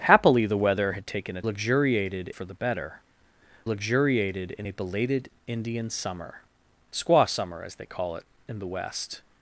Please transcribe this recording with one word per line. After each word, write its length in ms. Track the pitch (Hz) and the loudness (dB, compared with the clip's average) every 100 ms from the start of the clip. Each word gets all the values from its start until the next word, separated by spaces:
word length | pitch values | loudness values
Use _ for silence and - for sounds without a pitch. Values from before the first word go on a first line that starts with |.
Happily 440 | - 214 175 123 | 8 8 8 6
the 120 | 107 104 | 4 4
weather 360 | 101 98 98 | 4 4 0
had 140 | 95 - | -2 -6
taken 280 | 104 95 | -8 -6
a 60 | 92 | -6
luxuriated 880 | 110 104 110 135 143 113 95 95 90 | -4 -4 0 2 4 2 0 -4 -8
for 140 | - | -10
the 100 | 90 | -12
better; 480 | 92 123 98 73 - _ _ _ _ _ - | -6 -4 -4 -6 -12 _ _ _ _ _ -10
luxuriated 880 | 113 104 104 123 143 120 98 95 90 - | -6 -4 0 2 4 2 0 -4 -8 -8
in 100 | |
a 60 | 104 | -8
belated 580 | 98 95 98 123 135 127 _ - | -6 -4 -2 0 -2 -4 _ -8
Indian 420 | 117 113 117 113 | -6 -4 -4 -6
Summer, 460 | - 101 90 80 - _ _ _ _ _ | -6 -6 -8 -12 -16 _ _ _ _ _
Squaw 360 | - - 165 113 | -8 4 6 6
Summer, 340 | - 92 82 | 2 -4 -8
as 120 | 90 - | -12 -12
they 100 | - | -12
call 300 | - 90 82 | -6 -4 -4
it 80 | - _ - | -12 _ -10
in 100 | 110 | -8
the 80 | 95 | -6
West. 560 | 92 92 - - - _ _ | -6 -6 -8 -10 -14 _ _